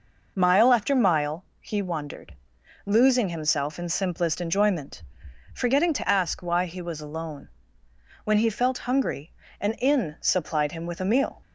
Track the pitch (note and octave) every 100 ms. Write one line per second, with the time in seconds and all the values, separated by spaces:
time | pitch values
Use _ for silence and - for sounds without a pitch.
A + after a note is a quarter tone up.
0 | _ _ _ - F3+ F#3 B3 A#3+ - C4+
1 | G3+ D#3+ D3 E3 _ _ - G#3 F#3 D#3+
2 | D3 - - - _ _ _ - - G#3
3 | C4 B3 F#3+ E3 D3+ D3+ C#3+ E3+ F3 -
4 | F#3 E3+ E3+ - E3 G3 G#3 F3 C#3 -
5 | - - - - - - B3 C4+ E4+ D4
6 | - G3 E3+ - F3 F3 F3+ F3+ E3+ D3+
7 | D3+ D#3 E3 C#3+ D3+ - _ _ - -
8 | _ - - G#3 A3+ - B3 B3+ - C4+
9 | G#3 C#3 D#3 - - - G#3 A3 C4 C#4+
10 | E3 D3+ - F#3 - D#3 D3+ E3+ E3+ E3+
11 | F#3+ B3 B3+ - _